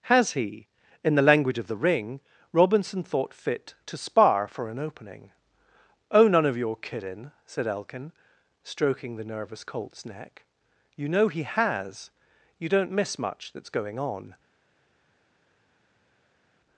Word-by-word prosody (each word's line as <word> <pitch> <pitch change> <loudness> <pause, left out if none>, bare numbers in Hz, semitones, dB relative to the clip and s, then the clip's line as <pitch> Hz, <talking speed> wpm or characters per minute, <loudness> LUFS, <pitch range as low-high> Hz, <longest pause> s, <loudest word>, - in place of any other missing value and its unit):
"Has 245 -2 +6
he?" 110 -6 -5 0.4
In 155 -2 +3
the 140 - +6
language 145 -4 +6
of 115 - -8
the 110 - -5
ring, 135 - 0 0.3
Robinson 185 +2 +3
thought 135 -4 -3
fit - - -6
to - - -9
spar 100 +1 +5
for 120 +1 -8
an 110 +3 -9
opening. 135 -10 -11 0.8
"Oh, 220 +1 +9
none 165 -6 +5
of 135 -4 0
your 115 -2 -3
kiddin'," 105 +10 -10
said - - -5
Elkin, 120 +9 -7 0.5
stroking 130 -5 -3
the 110 - -9
nervous 110 -2 -10
colt's - - -10
neck. - - -16 0.5
"You 145 0 -6
know 205 +6 +4
he 165 -3 -5
has. 145 - -2 0.5
You 165 - -6
don't 195 0 +2
miss 200 0 -2
much - - -7
that's - - -15
going 105 +4 -5
on. 125 -10 -7
140 Hz, 140 wpm, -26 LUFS, 110-170 Hz, 0.8 s, Oh